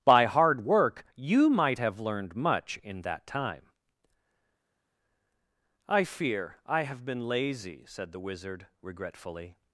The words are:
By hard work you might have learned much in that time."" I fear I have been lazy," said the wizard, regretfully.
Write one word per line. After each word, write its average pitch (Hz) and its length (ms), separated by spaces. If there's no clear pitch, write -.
By 123 200
hard 135 400
work 156 400
you 208 360
might 147 260
have 110 220
learned 104 360
much 127 420
in 95 260
that 85 240
time."" 113 400
I 202 180
fear 104 640
I 156 160
have 135 200
been 123 240
lazy," 120 600
said 90 260
the 92 60
wizard, 92 480
regretfully. 87 760